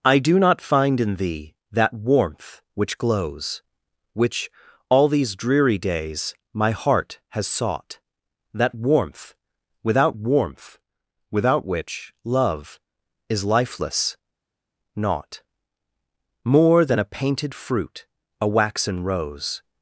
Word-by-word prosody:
I 130 +1 +7
do 160 +7 +4
not 180 -2 +5
find 135 -2 +3
in 105 -5 -1
thee 80 -5 -5 0.2
that 110 +1 +2
warmth 110 - 0
which 105 - -3
glows, 95 -11 -2 0.5
Which, 120 +3 -1 0.4
all 140 +3 +6
these 135 -9 +1
dreary 125 0 +3
days, 80 -4 -4 0.2
my 110 +1 +1
heart 105 - 0
has - - -4
sought, - - -3 0.5
That 120 +1 +1
warmth 125 +1 0 0.5
without 115 +1 +3
warmth 120 +5 -2 0.5
without - - +2
which - - -6
love 115 - -1 0.5
is 105 -3 -1
lifeless, 115 +4 0 0.8
naught 100 -8 -4 1.0
More 165 +6 +6
than 125 -5 +1
a 105 - +2
painted 140 +6 -3
fruit, 110 - -5 0.3
a 105 - +1
waxen 105 -4 0
rose. 75 -7 -4
115 Hz, 110 wpm, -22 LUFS, 95-135 Hz, 1.0 s, I